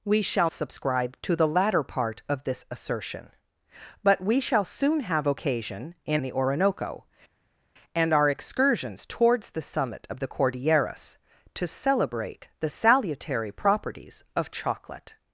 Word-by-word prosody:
We 210 Hz, 0 st, +2 dB
shall 170 Hz, -3 st, +4 dB
subscribe 130 Hz, -4 st, -1 dB
to 175 Hz, -, 0 dB
the 160 Hz, -1 st, +3 dB
latter 180 Hz, +1 st, +2 dB
part 115 Hz, -4 st, -4 dB
of 140 Hz, -1 st, -2 dB
this 130 Hz, -1 st, 0 dB
assertion; -, -, -4 dB, 0.7 s
but 200 Hz, -2 st, +4 dB
we 225 Hz, +7 st, +2 dB
shall 230 Hz, -6 st, +3 dB
soon 290 Hz, -, +1 dB
have 155 Hz, -, -1 dB
occasion, 130 Hz, -, -3 dB
in 150 Hz, 0 st, 0 dB
the 130 Hz, -1 st, -5 dB
Orinoco, 140 Hz, +10 st, -1 dB, 0.9 s
and 165 Hz, -1 st, +2 dB
our 150 Hz, -1 st, +5 dB
excursions 260 Hz, -, 0 dB
towards 235 Hz, -2 st, +2 dB
the 160 Hz, -, -5 dB
summit 130 Hz, -5 st, -1 dB
of 130 Hz, -, -9 dB
the 135 Hz, -, -4 dB
Cordilleras, 135 Hz, +2 st, 0 dB, 0.4 s
to 175 Hz, -, -1 dB
celebrate 155 Hz, -, +1 dB
the 155 Hz, -, -1 dB
salutary 155 Hz, -, +3 dB
properties 205 Hz, -, -2 dB
of -, -, -2 dB
chocolate. 440 Hz, -, -6 dB
155 Hz, 135 wpm, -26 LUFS, 130-205 Hz, 0.9 s, our